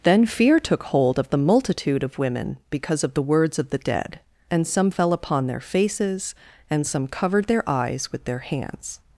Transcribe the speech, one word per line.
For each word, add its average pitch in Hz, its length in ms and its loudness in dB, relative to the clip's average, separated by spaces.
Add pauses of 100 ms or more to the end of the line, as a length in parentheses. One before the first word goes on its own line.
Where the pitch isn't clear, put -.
Then 202 220 6
fear 262 340 4
took - 240 -2
hold 131 360 2
of 131 100 -4
the 151 80 0
multitude 147 640 2
of 135 180 -6
women 123 380 -2 (140)
because 151 320 -2
of 135 100 -4
the 147 80 0
words 156 380 2
of 139 100 -4
the 143 80 -2
Dead, - 420 -4 (300)
and 165 160 2
some 190 240 2
fell 175 240 0
upon 147 360 -2
their 123 120 -4
faces, 190 760 -2 (360)
and 147 160 0
some 131 220 -4
covered 196 380 0
their 233 220 0
eyes 127 420 -2
with - 120 -8
their 127 160 -4
hands. - 600 -8 (160)